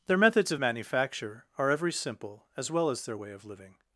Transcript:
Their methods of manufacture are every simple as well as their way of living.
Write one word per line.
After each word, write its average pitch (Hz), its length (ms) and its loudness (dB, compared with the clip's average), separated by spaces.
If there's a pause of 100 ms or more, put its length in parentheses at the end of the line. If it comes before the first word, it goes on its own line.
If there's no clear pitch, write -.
Their 185 100 4
methods 214 340 6
of 151 80 -2
manufacture 120 880 -2 (120)
are 139 140 2
every 165 200 0
simple 104 560 -10 (100)
as 131 140 -6
well 165 180 2
as 123 160 -4
their 113 120 -8
way 104 160 -10
of 98 140 -16
living. 98 320 -16 (180)